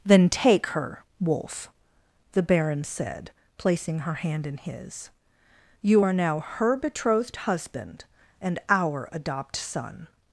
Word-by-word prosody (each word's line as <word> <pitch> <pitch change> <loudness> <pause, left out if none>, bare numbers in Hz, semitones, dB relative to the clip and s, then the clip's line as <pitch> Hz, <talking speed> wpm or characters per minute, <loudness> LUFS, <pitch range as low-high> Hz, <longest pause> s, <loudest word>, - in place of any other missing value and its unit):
"Then 195 -3 +9
take 220 -2 +5
her, 155 - -5 0.2
Wulf," 165 -5 -3 0.6
the 190 -3 +2
baron 155 -5 +2
said, - - -7 0.3
placing 170 -3 -1
her 160 0 -4
hand 155 -2 -4
in 140 -1 -8
his. - - -11 0.7
"You 210 0 +6
are 190 -1 +3
now 170 -4 +1
her 230 - 0
betrothed 240 -5 0
husband - - -5 0.4
and 180 -3 -3
our 160 -10 +2
adopt 140 -4 -6
son." - - -7
175 Hz, 130 wpm, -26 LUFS, 155-200 Hz, 0.7 s, Then